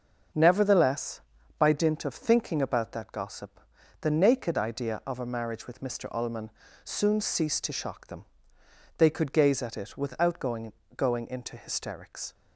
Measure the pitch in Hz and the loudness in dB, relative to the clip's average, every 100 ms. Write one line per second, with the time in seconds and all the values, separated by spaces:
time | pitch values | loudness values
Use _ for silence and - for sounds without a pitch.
0 | _ _ _ 151 165 180 202 190 135 143 | _ _ _ 4 6 6 4 6 6 2
1 | - - _ _ _ _ 151 147 160 156 | -8 -14 _ _ _ _ 2 4 2 0
2 | 143 - - 233 - 156 135 120 110 120 | -6 -6 2 2 2 -2 0 0 -2 -8
3 | 110 107 101 - 101 _ _ _ _ _ | -8 -8 -8 -8 -14 _ _ _ _ _
4 | 156 151 196 254 - 139 110 113 117 107 | 0 4 4 4 0 -2 -2 -4 -4 -4
5 | - 127 123 123 117 113 - 117 127 - | -6 -6 -4 -4 -4 -6 -10 -10 -10 -8
6 | - 117 120 117 110 _ - - - - | -8 -4 -4 -4 -8 _ -20 -20 -12 -2
7 | 208 214 - - 156 - - - - 87 | 0 2 -2 -2 -2 -2 -6 -6 -8 -10
8 | - 85 - _ _ _ _ _ - - | -12 -14 -14 _ _ _ _ _ -20 2
9 | 160 - 147 160 143 135 117 - 101 - | 2 4 0 4 4 4 -4 -8 -8 -6
10 | 139 - 175 165 127 113 113 _ _ 123 | -8 0 0 0 -6 -4 -8 _ _ -2
11 | 131 120 117 127 123 117 - - 117 87 | 0 0 -4 -10 -10 -16 -10 -8 -8 -12
12 | 90 - - _ _ | -14 -14 -14 _ _